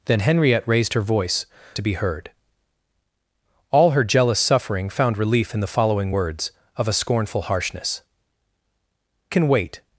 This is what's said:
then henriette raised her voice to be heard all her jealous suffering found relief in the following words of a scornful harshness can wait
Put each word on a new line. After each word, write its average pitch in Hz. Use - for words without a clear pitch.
then 113
henriette 139
raised 117
her 117
voice 101
to -
be 101
heard 87
all 156
her 135
jealous 120
suffering 98
found 120
relief 110
in 107
the 98
following 101
words 87
of 113
a 104
scornful 110
harshness -
can 165
wait 117